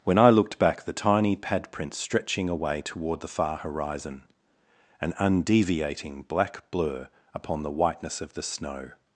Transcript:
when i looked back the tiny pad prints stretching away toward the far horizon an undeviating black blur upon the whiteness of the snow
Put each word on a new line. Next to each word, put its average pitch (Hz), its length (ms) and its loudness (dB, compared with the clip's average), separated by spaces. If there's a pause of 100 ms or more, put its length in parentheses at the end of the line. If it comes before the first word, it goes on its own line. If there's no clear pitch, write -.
when 92 140 4
i 120 140 10
looked 107 260 4
back 82 280 2
the - 80 -6
tiny 104 420 2
pad - 360 -4
prints - 280 -8
stretching - 500 -2
away 78 320 -2
toward 82 380 -6
the 76 80 -12
far 78 300 -4
horizon 73 680 -8 (760)
an 85 200 -4
undeviating 85 1040 0
black 92 480 -2
blur 71 360 -2 (280)
upon 80 260 -4
the 73 100 -6
whiteness 80 480 -2
of 78 140 -10
the - 80 -8
snow 67 520 -10 (220)